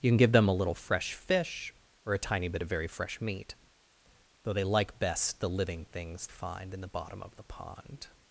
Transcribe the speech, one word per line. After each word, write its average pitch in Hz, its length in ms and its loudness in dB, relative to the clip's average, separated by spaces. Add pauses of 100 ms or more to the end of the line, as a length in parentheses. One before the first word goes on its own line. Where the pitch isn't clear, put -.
You 127 80 4
can 117 80 8
give 117 140 10
them 113 160 8
a 95 60 6
little 90 200 0
fresh - 400 -2
fish - 600 -2 (320)
or 104 80 0
a 101 60 0
tiny 92 280 -2
bit 87 160 -4
of 85 60 -4
very 85 200 -2
fresh - 320 -8
meat, 104 340 -6 (880)
though 107 100 -2
they 98 100 0
like 101 340 0
best - 440 0
the 95 80 -2
living 90 420 -4
things 85 360 -8
find 92 480 -10
in 95 60 -12
the 92 80 -10
bottom 92 340 -10
of 104 140 -16
the - 80 -20
pond. - 640 -14 (220)